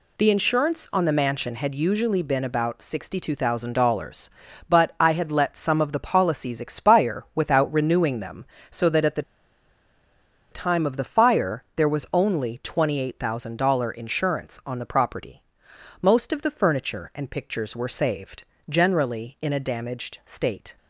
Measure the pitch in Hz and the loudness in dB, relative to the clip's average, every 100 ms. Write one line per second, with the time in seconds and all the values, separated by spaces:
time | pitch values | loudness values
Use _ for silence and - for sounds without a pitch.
0 | _ - 214 202 - 247 302 330 - 190 | _ 2 2 4 2 0 0 -2 -2 0
1 | 170 147 139 135 120 117 143 139 170 208 | 0 2 0 -2 -6 -4 -6 -2 0 0
2 | 233 190 143 135 131 120 117 - - 156 | 0 -2 0 -2 -2 -2 -4 -4 -4 -4
3 | - 190 - 147 127 120 120 120 123 110 | -4 -4 -4 -2 -2 -2 -2 2 2 2
4 | - - - - - - - 170 165 _ | -4 -6 -6 -10 -20 -20 2 4 4 _
5 | 165 160 160 151 143 - - 156 147 143 | 2 2 0 0 0 -2 0 0 0 -2
6 | - 185 180 151 127 120 123 - - 220 | 0 2 2 0 -4 -6 -4 2 6 6
7 | 123 - - - 156 135 139 151 151 175 | 4 -4 -6 -4 2 4 4 2 2 2
8 | 160 123 92 - 127 - - - 170 156 | 2 -2 -8 -14 -18 -20 -12 0 2 4
9 | 151 - - _ _ _ _ _ _ _ | 2 -2 -8 _ _ _ _ _ _ _
10 | _ _ _ _ _ - 180 170 151 131 | _ _ _ _ _ -8 -2 0 0 -4
11 | - - 240 175 95 113 _ - 151 147 | -2 4 4 4 0 -6 _ 0 2 2
12 | - 175 208 170 123 120 - - 156 143 | 0 0 2 0 -4 -6 -6 0 0 0
13 | 131 - 120 117 117 113 135 131 120 - | -4 -4 -6 -4 -6 -2 0 2 -2 -6
14 | 113 - 190 139 - - - 123 117 147 | -6 -2 0 -2 -4 -6 -4 -8 0 0
15 | 120 95 - - _ _ _ - - - | 0 -4 -14 -20 _ _ _ -20 -20 0
16 | 180 233 - 294 302 - 185 143 - 104 | 4 4 2 -4 -4 0 2 2 -4 -8
17 | 80 - 139 143 - - 107 117 123 - | -12 -10 -8 -8 -6 -6 -6 -4 -2 0
18 | 139 87 95 - - _ - 151 180 180 | 0 -4 -10 -18 -20 _ -4 0 2 2
19 | 127 113 117 _ 151 143 131 117 120 123 | 0 -4 -10 _ -4 -2 -2 -4 -6 -8
20 | - - - - 135 95 - - | -8 -10 -10 -4 -2 -2 -8 -10